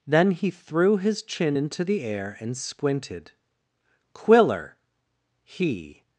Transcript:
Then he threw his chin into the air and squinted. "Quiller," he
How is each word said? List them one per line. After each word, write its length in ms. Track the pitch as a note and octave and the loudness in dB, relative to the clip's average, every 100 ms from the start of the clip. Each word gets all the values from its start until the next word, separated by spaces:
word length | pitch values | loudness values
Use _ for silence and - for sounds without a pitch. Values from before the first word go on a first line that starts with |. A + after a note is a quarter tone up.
| - | 2
Then 240 | D#3 F#3+ | 4 4
he 180 | F3+ G3 | 2 -4
threw 480 | - - D#3 F#3 G#3 | -6 -6 0 2 2
his 240 | G3+ G#3 | 0 -4
chin 360 | - - D#3+ C#3+ | -8 -4 -2 0
into 280 | D3 - | -4 -4
the 180 | F3+ G#3 | -4 -4
air 340 | A#2 G#2 G2 G#2 | -4 -6 -8 -10
and 160 | A2+ B2+ | -8 -8
squinted. 760 | - - C#3+ C#3 - F2+ D#2+ _ _ _ _ _ _ _ _ | -10 -4 -2 -2 -6 -14 -16 _ _ _ _ _ _ _ _
"Quiller," 640 | - - A#3 F3+ F#2 D2 _ _ _ _ _ _ _ | -8 6 6 6 0 -6 _ _ _ _ _ _ _
he 600 | _ - E3+ G2 D2+ D2 _ | _ -4 -4 -4 -10 -20 _